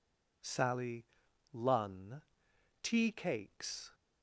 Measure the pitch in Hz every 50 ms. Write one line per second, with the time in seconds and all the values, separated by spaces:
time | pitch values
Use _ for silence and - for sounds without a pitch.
0 | _ _ _ _ _ _ _ _ - - - - 131 123 127 123 123 120 117 117
1 | 113 _ _ _ _ _ _ _ _ _ - 120 113 131 131 113 104 101 95 92
2 | 95 101 123 151 _ _ _ _ _ _ _ _ _ _ _ _ - - 226 233
3 | 233 226 - - - 180 139 110 98 - _ _ - - - - - - - _
4 | _ _ _ _